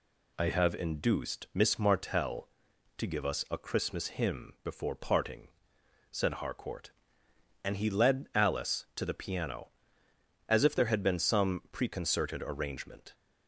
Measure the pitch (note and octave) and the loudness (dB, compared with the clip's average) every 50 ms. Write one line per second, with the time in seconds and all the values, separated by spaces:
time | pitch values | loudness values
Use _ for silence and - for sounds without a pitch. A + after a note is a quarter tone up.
0 | _ _ _ _ _ _ _ - E2+ F2 - F2+ F2+ F2 E2+ - E2+ E2 D#2+ D2+ | _ _ _ _ _ _ _ -2 -2 0 2 4 2 2 2 0 -2 -2 -2 0
1 | - A#2 A2 - - - - - - _ _ F#2 G#2+ - - - G#2 G#2 G2 F#2 | 2 2 2 2 0 -4 -8 -10 -12 _ _ 2 2 2 2 2 4 4 4 4
2 | - - - F2+ C#2+ B1+ A#1+ A1+ - _ _ _ _ _ _ _ _ _ _ - | 0 -2 -2 0 0 0 -4 -6 -8 _ _ _ _ _ _ _ _ _ _ -6
3 | - F#2 D#2+ D2+ C#2 C#2+ C#2+ - - - E2 - - - - G#2+ - - - F2 | -6 -2 -2 -2 -2 -2 -2 -2 -4 -4 -6 -6 -4 -2 0 0 0 0 -4 -4
4 | - - - - A#2+ G2+ D2+ B1+ A1+ G#1 - _ _ E2 - - - D2 C#2 - | -4 -4 -2 -2 -2 -2 -2 -4 -10 -14 -18 _ _ -10 -6 -4 -4 -4 -4 -6
5 | - - G2 E2 D2+ - B1 A1+ A1 - _ _ _ _ _ _ _ _ _ _ | -2 2 2 2 2 0 -8 -12 -14 -20 _ _ _ _ _ _ _ _ _ _
6 | _ _ - - - F2 D#2 - D2+ C2+ C2 - - - A#1 G1+ - - _ _ | _ _ -4 -2 0 0 0 -2 -4 -6 -6 -6 -8 -8 -8 -8 -12 -18 _ _
7 | _ _ _ _ _ _ _ _ _ _ _ _ - G2 G2+ G2 G#2+ G#2+ G2 G2 | _ _ _ _ _ _ _ _ _ _ _ _ -4 -4 -2 0 0 0 4 4
8 | A2+ C3 C3 C3 - - - G#2+ G#2+ F#2+ C#2+ B1 - - - - - _ _ - | 4 4 4 2 -4 -2 2 2 4 4 2 0 -2 -4 -4 -6 -6 _ _ -6
9 | - E2 E2+ - - - F#2+ F2+ E2+ C#2 A#1+ A1+ - _ _ _ _ _ _ _ | -4 -4 -4 -6 -6 -4 -2 -2 -2 -4 -6 -8 -10 _ _ _ _ _ _ _
10 | _ _ _ _ _ _ _ _ _ - A2+ A2 B2+ D3+ - - A#2+ A2 A#2 G#2 | _ _ _ _ _ _ _ _ _ 2 4 4 4 4 4 4 2 2 2 2
11 | F#2+ G2 F2+ F2 - - A#2 G#2 G2 F#2+ F#2 F2 _ _ - - B2 A2+ - F#2+ | 2 2 2 2 2 2 4 4 4 4 2 -2 _ _ -4 -4 -4 -2 -2 -2
12 | E2+ - - E2+ D#2 C#2+ D#2+ D2 D2 C#2 D2 C#2+ D2+ C#2+ C#2 C2 - - - A1+ | 0 0 0 0 0 -2 -4 -6 -4 -4 -2 -2 -2 -4 -4 -8 -10 -12 -16 -18
13 | _ - - _ _ _ _ _ _ | _ -20 -20 _ _ _ _ _ _